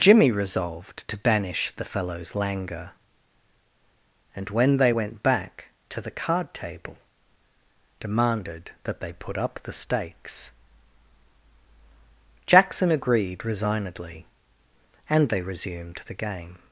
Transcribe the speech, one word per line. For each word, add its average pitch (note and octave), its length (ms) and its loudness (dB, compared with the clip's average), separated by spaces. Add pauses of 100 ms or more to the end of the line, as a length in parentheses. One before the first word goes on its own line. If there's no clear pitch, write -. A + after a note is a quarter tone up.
Jimmy F#3 300 8
resolved F2+ 760 -4
to G#2 80 -6
banish G2+ 580 0
the - 100 -6
fellow's F2+ 480 -6
languor, F#2 600 -4 (1400)
and G2 140 -8
when B2+ 280 4
they C3 140 6
went A2 320 -2
back - 500 -2 (180)
to - 120 -8
the G#2+ 100 -8
card E3+ 420 -4
table - 440 -12 (1000)
demanded G#2 680 -2 (140)
that - 160 -6
they F2 120 -8
put F#2+ 280 -8
up A#2 240 -4
the F#2+ 100 -10
stakes. - 760 -6 (1900)
Jackson F3 460 6
agreed A2+ 520 2
resignedly, G2 840 -4 (840)
and D3+ 200 4
they G2 120 0
resumed F2 640 -6
the - 80 -12
game. F2+ 460 -8 (120)